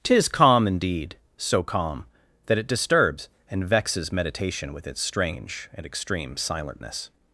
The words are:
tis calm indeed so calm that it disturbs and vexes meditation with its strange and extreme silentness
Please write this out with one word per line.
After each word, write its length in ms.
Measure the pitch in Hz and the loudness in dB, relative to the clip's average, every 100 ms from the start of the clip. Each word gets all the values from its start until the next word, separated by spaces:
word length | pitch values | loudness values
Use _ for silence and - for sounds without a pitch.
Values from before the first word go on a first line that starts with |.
tis 240 | - 247 - | 6 4 4
calm 380 | - 143 120 | 6 6 8
indeed 500 | 104 92 92 87 78 - _ _ | 4 2 0 -2 -6 -14 _ _
so 260 | - 101 | 0 0
calm 440 | 87 98 82 69 - _ _ _ - | 2 -2 -2 -6 -12 _ _ _ 0
that 120 | 110 | 0
it 100 | 110 | 2
disturbs 600 | 120 - 165 98 69 - _ _ | -4 2 4 4 0 -14 _ _
and 160 | 98 92 | -4 2
vexes 460 | 110 - 95 80 | 2 2 -4 -2
meditation 580 | 92 82 - 95 - 71 | -2 -2 -2 -4 -4 -8
with 160 | 73 73 | -10 -10
its 140 | 65 | -6
strange 680 | - 104 87 64 53 - - | -4 -2 -2 -4 -10 -12 -12
and 120 | - 76 | -14 -10
extreme 520 | - - 90 69 69 | -10 -4 -4 -4 -6
silentness 720 | - 80 73 57 57 - - _ _ | -4 -4 -6 -10 -12 -12 -14 _ _